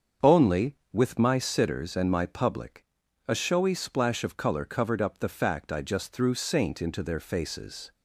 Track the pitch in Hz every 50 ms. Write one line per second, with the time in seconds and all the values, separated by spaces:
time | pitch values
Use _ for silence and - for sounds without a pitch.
0 | _ _ _ _ - 139 170 175 139 98 87 90 110 147 - _ _ _ - 98
1 | 127 - - - 117 123 131 131 - - - - 120 82 65 62 78 87 - 92
2 | 92 92 92 87 87 87 _ - 127 113 - - 57 - _ - _ _ _ _
3 | _ _ _ _ _ - 117 - - - 175 175 190 190 185 - - - - 135
4 | 120 120 117 - - 101 - - - 123 85 73 71 - - - 117 107 117 101
5 | 107 92 - _ - 98 - - 131 104 82 73 _ - 80 76 71 - 101 92
6 | - - - - 123 123 127 - - - - 156 110 73 71 - 87 82 85 -
7 | 82 82 85 76 - - 101 90 78 - - - 52 52 - - - - _ _